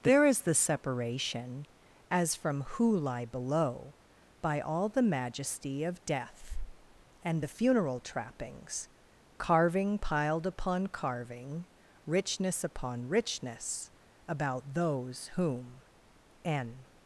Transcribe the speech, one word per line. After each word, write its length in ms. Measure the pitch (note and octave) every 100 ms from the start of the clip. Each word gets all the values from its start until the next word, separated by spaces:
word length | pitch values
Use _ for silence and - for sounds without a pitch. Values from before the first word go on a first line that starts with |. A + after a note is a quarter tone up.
There 220 | A#3 C#4
is 160 | D4 C4
the 140 | -
separation, 1120 | D#3 - C#3+ C#3 B2 A#2 B2 - A#2+ B2 B2+ D3 - - - -
as 260 | F3+ E3+
from 260 | - D#3+ C#3+
who 360 | C3+ - A#3 G3+
lie 280 | C#3+ B2
below, 720 | A#2 B2+ B2+ D#3 D3 B2 C#3 - - - - -
by 180 | D#3+ D3
all 300 | - D#3+ G#3
the 140 | C4+
majesty 800 | A#3 C#3 B2 A#2+ C#3 - C#3 C#3
of 200 | E3 F3+
Death, 520 | - C#3 A#2 - - - - - - - - -
and 220 | F3 D#3+
the 60 | C#3+
funeral 500 | - B3 B3 D#3 B2
trappings, 880 | - C3 A2+ - A#2+ C3+ - - - _ - - - -
carving 640 | - E3 E3+ F3+ G3 G#3
piled 480 | - D3 D3 D#3+
upon 420 | F3+ - F#3+ F3+ F#3+
carving, 800 | - C#3 B2 B2 A#2+ C3 D#3 F3 - - -
richness 580 | - F3 F#3+ - F#3 -
upon 440 | E3 - B2+ A#2+ B2
richness, 840 | G3+ - - B2+ A2+ - - - - - - -
about 480 | D3+ C#3+ B2+ C#3
those 560 | C#3+ E3+ C#3 B2+ B2 -
whom 460 | - E3+ B2+ B2 C3 - - - - _ -
n. 400 | E3+ D3 A#2 B2+ B2+ -